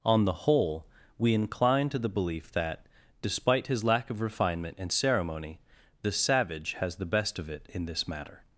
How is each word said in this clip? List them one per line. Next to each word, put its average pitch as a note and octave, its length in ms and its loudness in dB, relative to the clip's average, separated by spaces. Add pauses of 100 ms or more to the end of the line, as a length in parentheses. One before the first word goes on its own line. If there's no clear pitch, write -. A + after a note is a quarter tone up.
On A2 220 6
the F#2 80 2
whole, E2+ 540 2 (320)
we A#2 160 4
incline B2 540 2
to C3+ 100 -4
the A2+ 100 -2
belief F2 440 -4
that, E2 340 -4 (340)
despite - 460 0
his A#2 160 -2
lack A2+ 260 2
of G#2+ 100 -6
refinement F2 600 -2
and F#2 120 -4
ceremony, E2 720 -2 (420)
the G#2 100 0
savage E2+ 640 0
has F2+ 200 -2
the F#2+ 100 -6
best G2+ 320 0
of D#2 120 -6
it D2+ 240 -10
in F2+ 120 -4
this E2 220 -4
matter. D2+ 360 -10 (140)